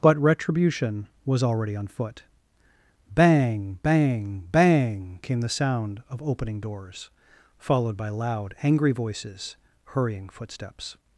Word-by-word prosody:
But 155 -1 +8
retribution 150 - +1 0.2
was 130 -2 +1
already 110 -4 -1
on 100 0 -7
foot. 110 +2 -9 0.9
Bang, 120 - +4
bang, 120 - +1
bang 115 - +4
came 125 +3 -3
the 120 - -3
sound 115 -6 -2
of 130 +1 -10
opening 120 -7 -5
doors, 100 -3 -11 0.5
followed 115 -6 0
by 110 - -6
loud, 105 -2 -5
angry 150 -1 +4
voices 105 -5 -8 0.3
hurrying 105 - -4
footsteps. - - -13
115 Hz, 120 wpm, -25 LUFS, 105-140 Hz, 0.9 s, But